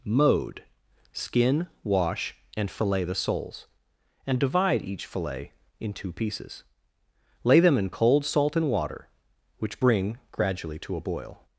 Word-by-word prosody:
Mode. 130 +6 +2 0.5
Skin, 130 +8 +1 0.2
wash, 95 -5 0 0.2
and 105 -2 -2
fillet 100 -3 0
the 90 +1 -3
soles, 95 - -3 0.6
and 130 -2 0
divide 180 +9 +2
each 95 -2 -7
fillet - - -6 0.3
in 105 -2 -5
two 95 -2 -7
pieces; 105 +4 -6 0.8
lay 130 +7 +8
them 170 -5 +6
in 95 -2 -1
cold 130 +9 +3
salt 145 +1 +2
and 160 -4 +2
water, - - -3 0.5
which 110 -1 -6
bring 115 -2 +2
gradually 85 -4 -2
to - - -5
a - - -5
boil. - - -7
115 Hz, 140 wpm, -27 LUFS, 95-140 Hz, 0.8 s, lay